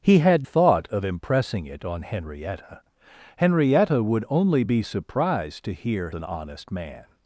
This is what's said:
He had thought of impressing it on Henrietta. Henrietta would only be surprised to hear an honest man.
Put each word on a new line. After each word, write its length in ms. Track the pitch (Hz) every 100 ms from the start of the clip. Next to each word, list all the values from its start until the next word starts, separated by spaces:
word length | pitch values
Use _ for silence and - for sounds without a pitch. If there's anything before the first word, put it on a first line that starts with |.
He 140 | - 196
had 300 | 170 170
thought 460 | 135 160 175 87 -
of 140 | 107
impressing 640 | 95 87 - 131 - 104 76
it 160 | 71
on 200 | 90 85
Henrietta. 760 | 85 107 78 73 80 95 - 82 _ _ _ - - -
Henrietta 680 | 180 170 139 143 208 135
would 200 | 107 113 107
only 340 | 147 196 147
be 220 | 110 117
surprised 800 | 107 98 - 139 175 139 78 -
to 80 | -
hear 380 | 92 120 104 85
an 100 | 82
honest 480 | 80 85 76 73 -
man. 320 | 92 78 73 - _